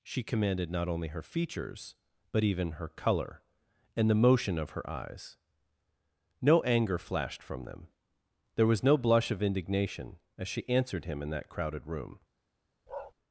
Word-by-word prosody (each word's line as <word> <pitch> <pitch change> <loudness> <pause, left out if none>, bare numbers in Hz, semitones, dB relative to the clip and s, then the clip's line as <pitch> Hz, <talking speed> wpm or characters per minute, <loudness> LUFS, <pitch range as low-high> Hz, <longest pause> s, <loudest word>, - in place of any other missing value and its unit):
She 130 - -4
commanded 100 -7 0
not 85 0 -2
only 85 -2 -3
her 80 +1 -7
features, 170 - -6 0.4
but 110 - +2
even 90 -5 0
her 80 0 -8
colour, 80 - -2 0.5
and 110 -1 +3
the 110 - +5
motion 120 -5 +5
of 80 -2 -4
her - - -7
eyes. - - -9 1.0
No 155 +5 +7
anger 115 -7 +3
flashed - - -5
from 65 - -9
them; - - -14 0.7
there 110 - +5
was 110 -2 +4
no 140 +4 +7
blush 115 -2 +4
of 105 -4 -2
indignation 100 0 -2 0.2
as - - -5
she - - -5
answered 130 -2 +1
him 75 -4 -5
in 75 - -5
that 75 -1 -6
crowded 75 -3 -5
room. 75 -4 -8
100 Hz, 160 wpm, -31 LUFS, 85-115 Hz, 1.0 s, No